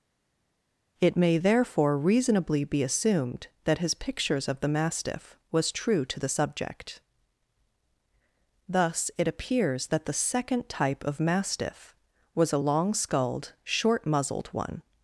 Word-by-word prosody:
It 175 Hz, -3 st, +5 dB
may 175 Hz, -2 st, +5 dB
therefore 170 Hz, -7 st, +3 dB
reasonably 190 Hz, -, +3 dB
be 145 Hz, -1 st, -1 dB
assumed 135 Hz, -, 0 dB, 0.2 s
that 155 Hz, -1 st, +2 dB
his 170 Hz, -3 st, +1 dB
pictures 155 Hz, -, -2 dB
of 135 Hz, 0 st, -3 dB
the 145 Hz, -, 0 dB
Mastiff 160 Hz, +1 st, -3 dB
was 160 Hz, 0 st, +2 dB
true 195 Hz, -, 0 dB
to -, -, -5 dB
the 135 Hz, -1 st, -3 dB
subject. 150 Hz, +1 st, -4 dB, 1.7 s
Thus 180 Hz, -3 st, +1 dB
it 175 Hz, -1 st, +1 dB
appears 165 Hz, -, -1 dB
that 160 Hz, -1 st, -2 dB
the 145 Hz, -, -2 dB
second 250 Hz, -, 0 dB
type 135 Hz, -1 st, -2 dB
of 145 Hz, +1 st, -4 dB
Mastiff 175 Hz, +5 st, -2 dB, 0.4 s
was 165 Hz, -2 st, +3 dB
a 145 Hz, -, +3 dB
long 155 Hz, +8 st, +1 dB
skulled, 140 Hz, -, -1 dB
short 225 Hz, -6 st, +1 dB
muzzled 145 Hz, -3 st, -1 dB
one. -, -, -7 dB
160 Hz, 130 wpm, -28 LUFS, 145-195 Hz, 1.7 s, It